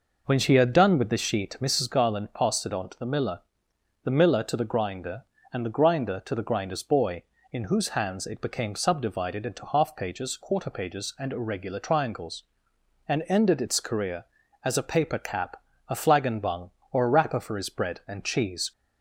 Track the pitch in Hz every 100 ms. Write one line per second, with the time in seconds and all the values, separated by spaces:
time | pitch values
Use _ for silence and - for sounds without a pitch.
0 | _ _ - 135 - 131 123 143 196 165
1 | 110 117 - 110 98 - 127 - 131 139
2 | 117 104 104 - 127 - - 98 95 -
3 | 123 143 120 87 _ _ _ _ _ _
4 | - 135 175 113 113 120 110 120 107 95
5 | 87 104 _ _ _ 123 117 110 160 165
6 | 110 95 - 113 107 110 95 92 - 143
7 | 104 87 _ _ _ 127 104 214 - 127
8 | 101 92 - 113 120 - 110 101 - 165
9 | 113 95 90 101 113 - - 147 156 -
10 | 95 87 127 - - 196 - - 98 98
11 | 101 - 135 135 110 98 95 98 - 160
12 | 131 92 82 - _ _ _ _ _ _
13 | - 147 160 196 214 143 113 - - 110
14 | 95 87 - _ _ _ 131 131 - 165
15 | 151 - - 98 90 - _ _ _ 127
16 | - 147 127 110 101 87 90 _ _ 135
17 | 123 147 156 123 - 104 95 - 92 85
18 | - 98 - - 101 87 - _ _ _